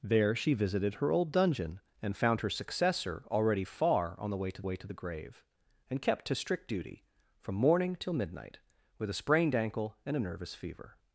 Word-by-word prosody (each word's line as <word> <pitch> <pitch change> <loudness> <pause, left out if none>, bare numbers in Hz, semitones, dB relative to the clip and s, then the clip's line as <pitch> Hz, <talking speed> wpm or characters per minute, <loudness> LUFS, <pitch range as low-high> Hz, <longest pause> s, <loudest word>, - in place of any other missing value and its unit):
There 110 -1 +4
she 145 +6 +2
visited 100 -1 0
her 145 - +1
old 175 -3 +3
dungeon, 135 - +2 0.2
and 100 -2 -3
found 115 -1 +3
her 105 - 0
successor 185 - 0
already 105 -2 +3
far 85 -1 +1
on 105 0 -4
the 100 - -2
way 95 -1 -3
to 95 - -14
way 95 -1 -3
to 95 - -14
the 100 - -9
grave, 85 -4 -9 0.4
and - - -4
kept - - +1
to - - +1
strict - - -3
duty, - - -6 0.3
from - - -7
morning 170 - +4
till 180 0 -4
midnight, 140 - -5 0.4
with 110 -2 -4
a - - -3
sprained 155 -1 +4
ankle 110 -1 -1
and 145 +2 -2
a - - 0
nervous 90 -7 -5
fever. - - -12
110 Hz, 200 wpm, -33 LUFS, 100-150 Hz, 0.4 s, There